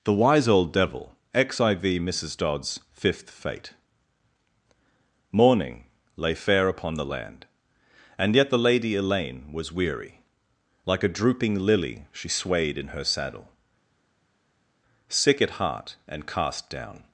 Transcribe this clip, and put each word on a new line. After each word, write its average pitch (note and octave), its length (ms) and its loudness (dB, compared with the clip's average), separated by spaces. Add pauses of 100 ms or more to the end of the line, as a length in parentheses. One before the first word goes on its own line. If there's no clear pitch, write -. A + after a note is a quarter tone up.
"The G#2 100 2
wise B2+ 340 4
old F#2 260 4
devil!" F2+ 420 0 (160)
X C3 300 0
I A2 140 4
V F2+ 240 0
Missus E2+ 360 -6
Dodd's D2 440 -4 (120)
Fifth - 380 -2
Fate - 440 -12 (1600)
Morning F#2 520 4 (320)
lay E2 180 -2
fair F#2+ 380 2
upon E2+ 260 -4
the D2+ 100 -4
land, B1+ 420 -10 (680)
and G2+ 160 0
yet C3+ 160 6
the B2+ 100 2
Lady A#2 360 2
Elaine D#2+ 560 -2
was D#2+ 220 -8
weary. D2+ 480 -4 (640)
Like F#2 180 0
a F#2 120 0
drooping A2 440 0
lily F#2 540 0
she - 160 -12
swayed E2 480 -2
in C#2 100 -8
her C#2 160 -10
saddle, B1+ 480 -6 (1600)
sick - 320 2
at - 180 -4
heart C2+ 360 -4 (120)
and D2+ 180 -10
cast - 440 -6
down. C2+ 320 -12 (100)